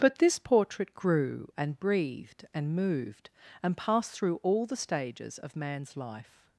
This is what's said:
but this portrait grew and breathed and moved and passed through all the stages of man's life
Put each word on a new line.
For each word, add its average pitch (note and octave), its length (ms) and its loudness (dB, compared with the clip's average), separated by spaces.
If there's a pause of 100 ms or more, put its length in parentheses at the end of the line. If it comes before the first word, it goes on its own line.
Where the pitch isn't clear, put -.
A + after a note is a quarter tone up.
but C4+ 160 4
this E4+ 220 4
portrait - 560 2
grew C#3+ 640 0
and D3 200 -4
breathed F3+ 760 -2
and D3+ 200 -2
moved D#3+ 560 -2 (320)
and F3+ 140 0
passed A3 360 0
through F3 260 0
all G#3+ 280 2
the B3+ 120 -6
stages B2+ 600 -6
of D3+ 200 -10
man's C#3+ 400 -6
life A2 480 -12 (120)